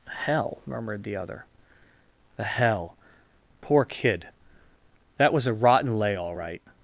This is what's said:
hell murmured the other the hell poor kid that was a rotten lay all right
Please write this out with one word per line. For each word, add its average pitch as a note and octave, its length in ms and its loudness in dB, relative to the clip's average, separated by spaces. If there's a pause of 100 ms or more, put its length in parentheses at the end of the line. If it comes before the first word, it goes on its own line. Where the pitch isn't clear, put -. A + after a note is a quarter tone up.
hell - 580 -2
murmured G#2+ 380 -8
the G#2+ 120 -6
other F#2+ 300 -10 (920)
the A2+ 60 -6
hell G#2+ 520 -2 (640)
poor C#3+ 240 4
kid G2+ 400 0 (920)
that C#3+ 160 4
was B2+ 140 0
a A#2+ 60 0
rotten A#2+ 460 4
lay G#2 160 0
all F2 200 -8
right E2+ 280 -10 (220)